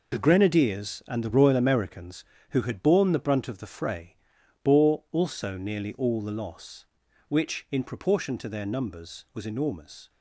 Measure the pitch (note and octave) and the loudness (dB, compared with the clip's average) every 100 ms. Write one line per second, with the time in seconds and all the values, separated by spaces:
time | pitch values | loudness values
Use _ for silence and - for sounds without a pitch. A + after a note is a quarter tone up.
0 | _ B2 B2+ F#3 G3 E3 B2 G2 G#2 - | _ 0 4 6 6 4 2 -2 -8 -14
1 | - A#2+ A2+ C3+ C#3 C3 B2+ C3 F#2+ - | -8 -6 0 4 6 6 2 2 -2 -10
2 | E2+ - - _ _ C3+ A2+ G#2 D3+ F3+ | -16 -18 -20 _ _ -2 -2 0 4 4
3 | G3 D#3 D3 C#3 B2 G2+ G#2 - D3+ F2 | 4 0 0 0 -2 -12 -16 -8 -6 -6
4 | E2+ _ _ _ _ _ C#3+ C#3+ D3+ D3+ | -12 _ _ _ _ _ 4 6 6 2
5 | _ D#3+ D#3+ - G2+ F#2+ G2 G#2 G#2 - | _ -4 -2 -4 -8 -6 -6 -4 -6 -2
6 | B2+ A2+ G#2 G#2+ G2 - - - _ _ | -2 -2 -4 -6 -8 -12 -20 -20 _ _
7 | _ _ _ D3 D#3 - _ C3+ B2 - | _ _ _ -2 -2 -8 _ -6 -4 -6
8 | - G3+ - B2 A2 G#2 G2+ B2+ A2+ E2+ | 0 0 -2 -6 -6 -6 -4 -4 -4 -8
9 | E2+ - _ A#2 G#2 A2 D3+ F2 D2 - | -16 -18 _ -10 -8 -4 -4 -6 -14 -20
10 | - _ | -20 _